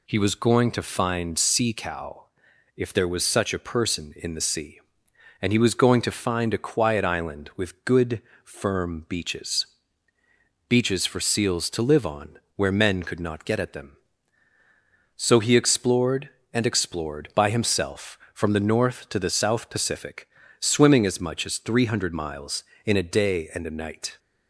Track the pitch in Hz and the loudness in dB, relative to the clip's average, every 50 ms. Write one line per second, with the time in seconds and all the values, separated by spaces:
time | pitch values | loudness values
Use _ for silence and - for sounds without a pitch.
0 | _ - - 107 101 101 - _ - 120 117 120 120 117 - - 90 - - - | _ -2 0 2 2 2 0 _ 4 4 6 6 4 2 0 -4 -8 -4 -2 0
1 | 95 90 90 87 87 85 82 - - - - - 127 117 110 - - 82 76 69 | 0 0 0 -2 -4 -4 -2 0 0 0 2 0 0 -2 -4 -6 -10 -10 -10 -10
2 | 69 69 - - _ _ _ _ _ _ _ _ _ _ _ - 92 - - 104 | -12 -12 -14 -18 _ _ _ _ _ _ _ _ _ _ _ -10 -8 -2 0 0
3 | 92 87 87 87 - - - 117 104 - - 85 _ - - 120 113 107 - - | 0 0 -2 -2 -2 0 2 0 0 0 -4 -8 _ -4 -2 -2 0 0 -2 -6
4 | 78 76 71 - - 87 80 78 - - - 82 73 73 - - _ _ _ _ | -6 -16 -14 -10 -8 -8 -6 -4 -4 -4 -4 -6 -8 -10 -18 -20 _ _ _ _
5 | _ _ _ _ - - _ _ - 95 107 110 117 117 - - 135 123 123 120 | _ _ _ _ -20 -20 _ _ -2 0 2 4 2 2 4 4 6 6 6 4
6 | - 107 - - - 123 117 117 117 113 104 92 - - - 117 110 110 110 101 | 2 -2 -6 -4 -4 -2 -2 0 0 -2 -2 -4 -6 -6 -2 0 2 2 2 2
7 | 95 90 87 85 85 80 73 73 73 - _ - 92 - - _ _ - 127 127 | 0 0 0 -2 -4 -6 -8 -12 -16 -14 _ -8 -8 -8 -8 _ _ 2 4 4
8 | 123 120 120 104 _ _ - _ _ - - - - 101 95 92 90 87 85 78 | 4 2 -2 -8 _ _ -20 _ _ -20 -14 -4 -2 -2 0 0 -2 -4 -6 -10
9 | 78 _ 92 85 82 - - - - - - - - _ _ _ _ _ _ _ | -8 _ -6 -6 -6 -6 -10 -8 -8 -4 -4 -4 -4 _ _ _ _ _ _ _
10 | _ _ _ _ _ _ _ _ _ _ _ _ _ _ 123 123 117 - 98 87 | _ _ _ _ _ _ _ _ _ _ _ _ _ _ 2 2 2 2 -2 -2
11 | - - - 90 - - - 107 104 98 90 85 - - - - 117 131 151 147 | -2 -4 -4 -4 -2 -2 0 0 0 0 0 -2 -4 -4 -4 -2 2 4 2 2
12 | 110 82 73 71 71 78 - - _ _ _ - 101 95 95 101 107 104 95 92 | 2 -2 -8 -8 -14 -18 -20 -20 _ _ _ 0 0 2 4 4 4 4 4 0
13 | 87 - - 80 85 85 80 - - - 107 - 90 - - 76 69 71 71 _ | -4 -8 -8 -8 -8 -8 -10 -10 -6 -4 -4 -4 -4 -6 -8 -16 -16 -16 _ _
14 | _ _ _ _ _ _ _ _ _ _ _ _ _ _ _ _ _ _ _ _ | _ _ _ _ _ _ _ _ _ _ _ _ _ _ _ _ _ _ _ _
15 | _ _ _ - - - 123 117 107 120 120 120 117 - - - - 123 123 123 | _ _ _ -8 4 6 6 6 6 6 6 6 6 4 -2 0 2 2 2 2
16 | 123 127 131 135 147 - _ _ _ _ - 117 110 117 - - - - - 85 | 2 0 -2 -4 -6 -10 _ _ _ _ -4 -2 -2 0 0 -2 -4 -2 -6 -6
17 | 80 76 73 76 76 - _ 107 104 104 110 117 110 - - - 80 69 - - | -6 -6 -8 -10 -14 -2 _ 2 2 2 2 0 0 0 0 -2 -2 -4 -6 -14
18 | - - - _ - _ _ - - 104 104 101 101 107 110 117 123 127 123 - | -16 -18 -18 _ -20 _ _ -2 0 2 2 2 2 2 2 2 2 0 -2 -6
19 | - _ - 104 92 90 - - - 104 117 - - _ - - - - 78 - | -14 _ -4 -4 -2 -2 -2 0 0 0 0 -2 -4 _ -6 -6 -4 -4 -4 -6
20 | - 73 - - - _ _ - - - - _ - - - - 147 143 143 127 | -8 -16 -16 -16 -20 _ _ -20 -20 -20 -14 _ -4 -2 6 6 8 8 8 6
21 | 104 95 - - 90 82 76 - - 82 - - _ - 113 123 131 104 117 104 | 4 2 0 -4 -6 -8 -6 -8 -8 -8 -8 -8 _ 0 0 2 2 2 0 -2
22 | 92 87 82 80 76 73 71 69 69 71 - - - _ _ _ _ 113 104 98 | -4 -4 -4 -6 -8 -8 -10 -12 -10 -8 -10 -10 -10 _ _ _ _ 0 0 0
23 | 90 85 - 110 104 101 92 85 80 78 - 87 80 80 78 78 80 80 78 _ | 0 0 0 0 2 2 0 -2 -4 -6 -10 -8 -8 -6 -8 -8 -8 -10 -10 _
24 | - - - _ _ _ _ _ _ | -14 -14 -14 _ _ _ _ _ _